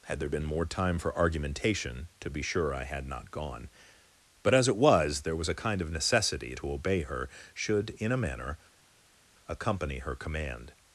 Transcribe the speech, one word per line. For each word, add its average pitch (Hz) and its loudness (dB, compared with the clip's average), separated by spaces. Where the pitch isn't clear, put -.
Had 73 -4
there 71 -2
been 76 0
more 78 0
time 90 0
for - -2
argumentation, 78 0
to 73 -6
be 71 -4
sure 78 0
I 65 -4
had 69 -6
not 62 -8
gone; 67 -6
but 107 6
as 127 6
it 123 4
was, 85 6
there 80 -2
was 82 -2
a 82 0
kind 101 -2
of 80 -2
necessity 78 0
to 71 -6
obey 85 0
her, 64 -6
should, 107 0
in 110 -2
a 131 0
manner, 67 -4
accompany 82 -2
her 65 -6
command. 73 -6